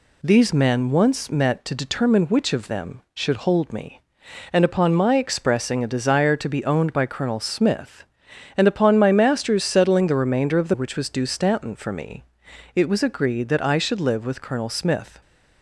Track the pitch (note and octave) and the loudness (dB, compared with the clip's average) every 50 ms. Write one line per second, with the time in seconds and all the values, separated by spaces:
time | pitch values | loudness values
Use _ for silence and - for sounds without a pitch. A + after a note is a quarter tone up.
0 | _ _ _ _ - D3 G3+ A#3 A#3+ G#3+ - C#3+ C3+ B2+ B2 B2 B2+ B2+ C3+ D#3+ | _ _ _ _ 2 4 6 6 6 4 2 2 2 2 2 0 0 0 2 4
1 | G#3 B3+ C4 - - - D#3 D3 C#3 B2+ A#2+ - _ - C#3+ B2 C#3 _ - - | 4 2 2 -2 -6 -4 -2 0 0 0 0 -2 _ -10 -8 -8 -8 _ -4 -2
2 | A#3 A#3+ A3+ G3+ F3 D3 G#3 C#4+ - - - A#2+ G#2 - A2+ G2 E2 F2+ - B2+ | 2 4 4 2 2 2 0 0 0 0 -4 -4 -4 -6 -6 -6 -6 -8 -14 -16
3 | _ _ _ - - - C#3 - - F#3 F3+ E3+ D#3 _ A2 - - - - - | _ _ _ -6 -2 -2 -2 0 0 0 0 0 0 _ -8 -12 -12 -12 -18 -20
4 | _ _ _ _ _ - - - - - - F3 F3 F3 - F#3 F3+ E3+ E3 E3+ | _ _ _ _ _ -20 -20 -20 -14 -2 2 2 2 2 2 0 2 2 2 2
5 | F#3+ A3+ C4+ C4+ B3+ - - - - C3+ A#2+ A#2+ - - B2 B2+ B2 A2 B2+ B2 | 2 2 2 0 0 -2 -8 -4 0 0 0 0 -2 -4 -4 -4 -2 -4 -4 -2
6 | A2+ C3+ C3+ C#3+ D3 D3 D3+ D3 - C#3+ C#3+ C#3+ - C3+ D3 D#3+ D#3+ D#3+ - C#3+ | 0 2 2 4 4 2 0 0 -2 -4 -4 -2 -2 0 0 0 0 0 0 -2
7 | C3 B2+ - - C#3 B2 A2+ A2 - - - - A3 A3 - - - - - - | -4 -4 -4 -6 -6 -4 -4 -6 -6 -8 -2 0 0 0 0 -2 -8 -18 -20 -20
8 | - _ _ _ _ - - - - - - - G3 G3+ G3 - G#3+ G#3+ G#3+ G#3+ | -20 _ _ _ _ -20 -20 -20 -20 -8 0 2 2 2 4 4 4 4 6 6
9 | G3+ G3 G3 G3+ A3 B3+ D4 - - - A3 G3 - - - F#3+ F#3 F#3+ F#3 F#3 | 6 6 6 4 4 2 2 0 -2 -2 -2 -2 -2 2 2 2 4 4 4 2
10 | F#3 E3 D3 C3+ C3 B2+ B2+ B2+ C#3 C#3+ D#3 E3+ E3 E3 E3 B2+ C3 - - D3+ | 2 2 0 0 0 0 0 0 0 0 0 0 0 0 -2 -2 -2 -6 -6 -8
11 | C3+ - - C3 B2+ B2+ - - F3+ F#3+ A3 - - A#2+ G#2 - - A2+ G2 E2 | -8 -6 -4 -4 -4 -4 -2 -2 0 0 0 -2 -4 -10 -12 -8 -8 -8 -6 -6
12 | A1 - - - - _ _ _ _ - - - - - _ F3+ E3+ D3 G3+ G#3 | -8 -10 -14 -18 -18 _ _ _ _ -20 -20 -20 -20 -4 _ 0 0 0 0 0
13 | D4 B3+ - - C#3+ B2 A#2+ A#2 B2 A#2 D3+ D3+ - C#3 C#3+ D#3+ - - B3 G3+ | -2 -4 -2 -2 -2 -2 0 -2 -2 -2 -2 -2 0 0 0 0 0 -2 -4 -2
14 | D#3+ C3 A2+ A2 A2 B2 C3 - - - C3+ A#2+ A2+ A2+ - - - F3 D3+ - | 0 -2 -2 -2 -4 -6 -8 -8 -8 -8 -6 -6 -6 -6 -8 -4 -2 -2 -2 -2
15 | - - - - _ _ _ _ _ _ _ _ | -4 -14 -20 -20 _ _ _ _ _ _ _ _